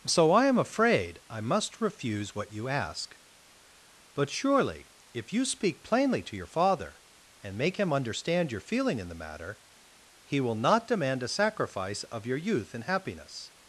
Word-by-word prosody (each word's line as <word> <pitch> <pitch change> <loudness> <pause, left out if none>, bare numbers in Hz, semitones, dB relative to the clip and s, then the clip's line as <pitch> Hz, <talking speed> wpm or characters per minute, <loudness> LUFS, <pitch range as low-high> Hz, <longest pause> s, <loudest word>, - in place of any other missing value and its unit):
So 165 -2 +7
I 235 +7 +7
am 265 -3 +5
afraid 220 - +3
I 110 -2 -9
must 210 - -1
refuse 120 - -3
what 105 0 -7
you 110 +3 -7
ask. 140 +1 -4 1.0
But 140 0 0
surely 275 0 +1 0.2
if - - -9
you 250 +5 +1
speak 215 -9 -1
plainly 250 +3 +2
to - - -10
your 90 -3 -9
father 180 - +1 0.4
and 100 -1 -10
make 185 - 0
him 200 -6 0
understand 155 - 0
your - - -6
feeling 250 +1 -1
in 90 - -9
the 85 - -12
matter, 80 -2 -12 0.6
he 140 - -1
will 120 -4 0
not 215 - +4
demand 130 - 0
a 125 - -4
sacrifice 110 - -1
of 115 -1 -10
your 130 +1 -1
youth 190 - -2
and 115 - -9
happiness. 125 - -5
145 Hz, 170 wpm, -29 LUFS, -, 1.0 s, So